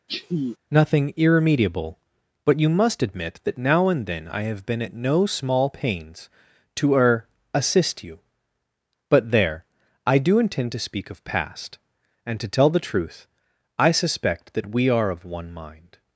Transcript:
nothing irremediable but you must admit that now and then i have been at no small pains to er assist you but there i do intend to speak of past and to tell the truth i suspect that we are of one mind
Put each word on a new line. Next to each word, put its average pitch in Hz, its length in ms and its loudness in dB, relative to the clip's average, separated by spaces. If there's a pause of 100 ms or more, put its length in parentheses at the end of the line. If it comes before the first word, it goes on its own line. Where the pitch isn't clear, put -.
(680)
nothing 147 460 2
irremediable 139 800 2 (460)
but 147 160 4
you 156 80 4
must 208 340 2
admit 90 420 -6
that - 140 -4
now 156 300 0
and 147 180 -2
then 82 220 -8
i 104 140 -6
have 107 240 -6
been 117 160 -4
at 101 120 -10
no 139 320 0
small 131 440 -2
pains 85 600 -6 (480)
to 143 180 2
er 120 340 4 (260)
assist - 480 0
you 80 180 -16 (880)
but 117 220 4
there 90 340 2 (420)
i 135 120 4
do 170 200 4
intend 147 340 -2
to 120 60 -8
speak - 320 -8
of - 140 -14
past - 540 -6 (460)
and 113 160 -6
to 107 80 -6
tell 135 220 4
the 165 100 0
truth - 460 -6 (520)
i 151 140 4
suspect - 600 -4
that 101 160 -6
we 123 180 0
are 113 220 2
of 87 140 -8
one 85 280 -10
mind 80 460 -16 (160)